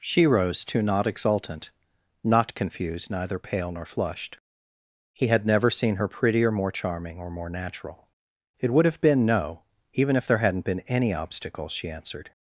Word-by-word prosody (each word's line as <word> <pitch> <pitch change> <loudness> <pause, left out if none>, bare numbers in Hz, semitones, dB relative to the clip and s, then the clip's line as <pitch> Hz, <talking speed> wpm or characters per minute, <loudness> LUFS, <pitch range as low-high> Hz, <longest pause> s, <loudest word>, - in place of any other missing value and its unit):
She 175 - +5
rose, 95 - +3
too 115 - 0
not 100 -1 +1
exultant, 105 -6 -1 0.5
not 115 +2 +3
confused, 85 -1 -5
neither 95 0 -4
pale 90 -1 -5
nor 85 -1 -9
flushed. - - -6 0.7
He 130 - 0
had 115 -2 +3
never 110 +3 +4
seen 110 -3 +2
her 105 +1 0
prettier, 115 +2 +2
more 95 -2 -1
charming, 85 -2 -6
or 90 0 -10
more 85 0 -9
natural. 90 0 -9 0.5
"It 125 -1 -1
would 160 +4 +6
have 165 -1 +1
been 140 -8 +5
'no,' 85 -8 0 0.3
even 135 +1 +2
if 125 - +1
there 120 -3 +3
hadn't 95 -5 +1
been 95 -1 -2
any 125 -4 0
obstacle," 80 -2 -4
she - - -3
answered. 80 -1 -4
105 Hz, 175 wpm, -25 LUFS, 90-115 Hz, 0.7 s, would